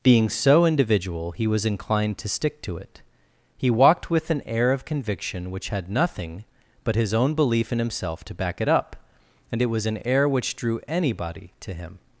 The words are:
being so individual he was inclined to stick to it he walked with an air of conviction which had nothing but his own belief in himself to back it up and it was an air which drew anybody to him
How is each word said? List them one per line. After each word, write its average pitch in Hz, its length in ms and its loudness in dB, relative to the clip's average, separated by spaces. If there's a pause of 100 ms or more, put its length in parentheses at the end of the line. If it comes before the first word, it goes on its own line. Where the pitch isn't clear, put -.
being 113 260 6
so 151 360 4
individual 95 640 0
he 110 140 -4
was 107 200 0
inclined 107 540 0
to - 80 -8
stick - 360 -4
to 87 140 -6
it - 240 -16 (540)
he 127 140 0
walked 131 400 4
with 165 220 0
an 156 140 0
air 120 260 0
of 135 140 -4
conviction 101 680 -4
which 95 180 -8
had 92 200 -4
nothing 98 540 -4 (400)
but 110 120 0
his 107 180 0
own 131 220 2
belief 117 360 2
in 117 80 -2
himself 104 460 -4
to - 80 -12
back 90 260 -4
it 113 80 0
up 147 280 0 (560)
and 117 100 -2
it 123 60 2
was 113 180 -2
an 110 180 -2
air 135 240 0
which 135 280 -2
drew 117 320 -2
anybody 92 720 -4
to - 140 -10
him 87 260 -10 (200)